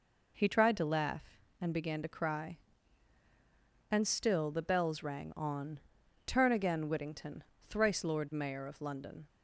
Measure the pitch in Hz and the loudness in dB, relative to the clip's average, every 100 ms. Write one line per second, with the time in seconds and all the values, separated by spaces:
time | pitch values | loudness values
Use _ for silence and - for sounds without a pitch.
0 | _ _ _ - 202 - 226 214 151 156 | _ _ _ 0 2 6 6 4 2 2
1 | 147 139 - - _ _ 175 165 160 156 | 0 -4 -10 -20 _ _ -2 -2 -2 -2
2 | 156 - 160 151 160 170 _ _ _ _ | -4 -2 -2 -2 -6 -12 _ _ _ _
3 | _ _ _ _ _ _ _ _ _ 208 | _ _ _ _ _ _ _ _ _ 0
4 | 214 - 226 180 151 156 160 185 165 156 | 2 0 2 2 0 -2 0 2 2 -2
5 | 151 143 156 - 151 143 143 147 - _ | -6 -6 -8 -4 -4 -2 -6 -10 -14 _
6 | _ _ - 254 254 226 185 165 151 156 | _ _ 0 4 4 4 2 0 0 -2
7 | 143 156 147 143 - _ - 208 220 185 | -4 -8 -10 -12 -14 _ -10 0 2 2
8 | 165 156 147 151 143 135 139 143 147 139 | 0 0 -2 -2 -2 -4 -8 -6 -6 -6
9 | 143 160 147 _ | -10 -14 -18 _